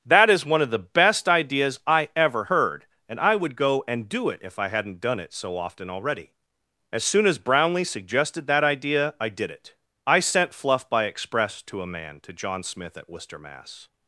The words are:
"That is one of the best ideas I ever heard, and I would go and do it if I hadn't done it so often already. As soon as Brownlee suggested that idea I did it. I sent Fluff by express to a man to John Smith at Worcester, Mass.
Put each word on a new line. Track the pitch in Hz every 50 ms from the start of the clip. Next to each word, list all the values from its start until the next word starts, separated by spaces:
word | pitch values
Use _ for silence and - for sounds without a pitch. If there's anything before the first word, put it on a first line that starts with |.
| _
"That | 120 160 196 220 214
is | 202 165 -
one | 147 156 156
of | 147 120
the | 113 107
best | 90 _ _ 170 175 208 214 - - 185
ideas | 175 170 156 131 139 139 139 139 131 - _
I | 151 160 160 151 - _
ever | 160 160 151 120 113 101
heard, | - 185 165 127 87 73 69 - _ _ _ _ -
and | 113 -
I | - 202 220
would | 208 175 156 127
go | - 143 139 139 135 -
and | - 120 120 110 104
do | 196 247 247 151
it | 92 - -
if | 92 - -
I | 101 95
hadn't | 104 107 101 104 92 87
done | 113 120 127 98
it | 85 - -
so | - - 92 90
often | 90 87 90 - - 95 90
already. | 90 95 104 143 143 101 78 _ _ _ _ _ _ _ _ _ _ _ _ _ -
As | 113 -
soon | - - 202 214
as | 196 156
Brownlee | - _ 123 131 143 160 170 175 180 180
suggested | - - 107 92 90 113 131 151 - - 170 143
that | 135 143 147 151
idea | 147 143 135 135 143 147 143 143 151 - _
I | 110 113
did | 98 104 107 85
it. | 71 - _ - _ _ _ _ _ _ _
I | 135 156 185
sent | 175 - - 185 180 180 -
Fluff | - - 139 131 127 - _
by | 123 113 107
express | 104 - - - - - 117 107 101 - - -
to | - - 98 90
a |
man | 90 87 82 80 78 76 73
to | _ - 90
John | 87 - 98 95 95 90
Smith | - - 95 90 82 _
at | - - -
Worcester, | 85 82 - _ -
Mass. | 76 76 73 71 65 - - - - - _ _ _ _